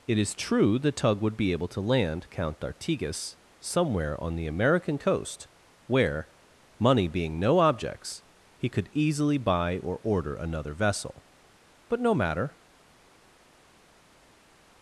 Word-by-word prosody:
It 115 -3 +2
is 105 -1 +2
true 125 - +3
the 145 +2 +2
tug 110 -7 +1
would 110 0 -1
be 100 -5 +2
able 90 0 -2
to 100 - -5
land 100 -7 +1
Count - - -5
d'Artigas - - -5 0.2
somewhere 95 - -1
on 85 +1 -4
the 80 -1 -5
American 150 - +2
coast - - -2 0.4
where, 75 +2 +2 0.5
money 120 -5 +5
being 80 -1 -4
no 140 - +5
objects, 155 -8 +1 0.3
he - - -2
could - - -3
easily 150 -1 +2
buy 90 -7 +1
or 90 +1 -6
order 90 -10 -1
another 80 -3 -6
vessel. 100 +6 -2 0.6
But 235 - 0
no 235 -2 +4
matter. - - -1
105 Hz, 135 wpm, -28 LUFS, -, 0.6 s, money